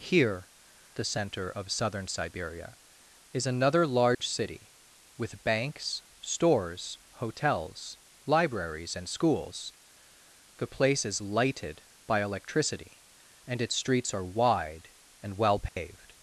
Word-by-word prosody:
Here, 100 - +3 0.5
the - - -3
center 100 -2 -2
of 100 0 -4
southern 105 -4 -1
Siberia, - - -6 0.6
is 130 - 0
another 135 +6 +5
large 125 -3 +4
city - - -3 0.5
with 110 -4 -7
banks, 120 +7 0 0.2
stores, 90 - +2 0.2
hotels, - - -2 0.3
libraries, 85 - +1
and 90 -1 -8
schools. - - 0 0.9
The - - -3
place 135 -1 +3
is 105 -1 -1
lighted 115 +6 0 0.3
by 105 -2 +3
electricity 100 +10 -2 0.4
and 125 -1 -4
its 115 - +1
streets 125 -2 +2
are 95 -3 -3
wide 90 -6 +2 0.3
and 100 -1 -9
well 100 -2 +5
paved. - - -10
110 Hz, 115 wpm, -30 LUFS, 95-130 Hz, 0.9 s, another